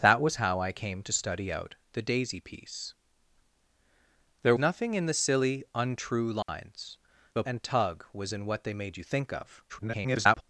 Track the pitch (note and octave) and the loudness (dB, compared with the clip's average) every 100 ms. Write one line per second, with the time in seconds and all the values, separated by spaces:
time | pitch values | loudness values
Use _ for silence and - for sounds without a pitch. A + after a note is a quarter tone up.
0 | G#2 A#2 D3+ - G2+ F#2 F#2 - G#2+ F#2 | 8 6 4 2 0 0 -2 -4 -8 -8
1 | - - G#2+ F2+ F#2+ D#2+ - - _ - | -4 -4 -2 -4 -4 -6 -8 -16 _ -8
2 | A2 B2 B2+ F#2 - - - - - - | -2 -2 -2 -8 -12 -18 -14 -12 -12 -14
3 | _ _ _ _ _ _ _ _ _ _ | _ _ _ _ _ _ _ _ _ _
4 | _ _ _ _ B2 A#2+ D3+ F3+ A#3 G#3 | _ _ _ _ 4 6 4 0 -2 0
5 | E3 D3+ - C3+ C3 C3+ - A#2+ B2 B2 | 0 0 2 4 2 0 -4 -2 -2 -2
6 | - A#2 A#2 G#2+ G2+ D#2+ G2 - - - | -2 0 0 -2 -4 -8 -12 -16 -16 -18
7 | _ _ _ A#2 A2 B2 - B2+ G2 E2 | _ _ _ -4 -2 -4 0 2 2 -2
8 | - G2+ G2 G#2 G#2 G#2+ A2 G#2 G2+ - | -12 -8 -6 -4 -4 -4 -4 -6 -6 -10
9 | - C#3 C3+ - - - _ - A2 A2+ | -4 -4 -2 -8 -10 -20 _ -8 -6 -4
10 | G2+ B2 G2+ A2+ | 0 4 6 6